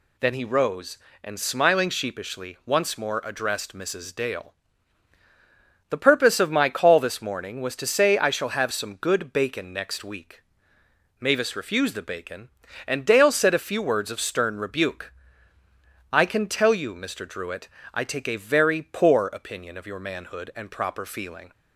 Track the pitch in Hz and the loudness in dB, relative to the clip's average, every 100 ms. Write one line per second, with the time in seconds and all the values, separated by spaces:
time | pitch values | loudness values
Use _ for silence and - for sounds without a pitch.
0 | _ _ 127 131 117 131 123 92 92 - | _ _ -2 -2 0 2 2 -2 -12 -18
1 | - _ 104 104 - 127 151 190 185 - | -20 _ -14 -8 -6 2 4 4 0 -4
2 | 127 107 101 - 92 90 - 147 165 - | -6 -8 -12 -10 -12 -14 -2 0 0 -6
3 | 107 107 110 101 110 104 - 95 95 92 | -4 -4 -6 -6 -4 -4 -6 -12 -12 -10
4 | 87 90 120 87 - _ _ _ _ _ | -12 -6 -6 -6 -12 _ _ _ _ _
5 | _ _ _ _ _ _ _ _ _ 147 | _ _ _ _ _ _ _ _ _ 4
6 | 254 294 254 - 160 151 143 - 170 160 | 6 6 4 4 2 4 2 6 8 8
7 | 131 - 107 95 92 123 127 - 131 - | 4 -4 -6 -6 -6 -8 -8 -6 -4 2
8 | 202 202 147 131 127 139 127 - 110 101 | 4 4 0 0 -4 -2 -2 -4 -8 -6
9 | 160 190 147 139 135 113 92 95 98 - | -2 -2 0 -2 0 -2 -8 -8 -8 -10
10 | 101 101 - - _ _ _ _ _ _ | -10 -12 -14 -20 _ _ _ _ _ _
11 | _ _ 131 135 120 101 - 226 269 110 | _ _ 0 0 -2 -6 -2 0 0 -2
12 | 87 87 - 87 120 _ _ - - 135 | -8 -10 -10 -16 -18 _ _ -16 -4 0
13 | 135 240 294 - 190 170 - 208 175 107 | 6 8 8 6 4 2 -2 -4 0 0
14 | 104 117 - - 113 104 104 135 151 - | -2 -4 -2 0 -2 -2 -6 0 0 -2
15 | - - - _ _ _ _ _ _ _ | -18 -20 -20 _ _ _ _ _ _ _
16 | _ 139 180 220 202 - 220 214 131 90 | _ 2 4 0 -2 2 4 4 -2 -8
17 | 92 - 95 98 90 92 - - - - | -12 -10 -10 -8 -6 -8 -10 -20 -8 -6
18 | 123 147 123 110 104 147 156 160 156 - | -6 -6 -6 -8 0 4 4 0 -8 4
19 | 170 127 95 - - 98 87 90 104 98 | 6 6 4 -6 -12 -12 -12 -14 -12 -10
20 | 95 92 90 90 90 - 104 - 95 - | -8 -10 -10 -10 -10 -12 -14 -4 -4 -4
21 | 95 - 92 85 87 _ _ | -10 -10 -10 -12 -20 _ _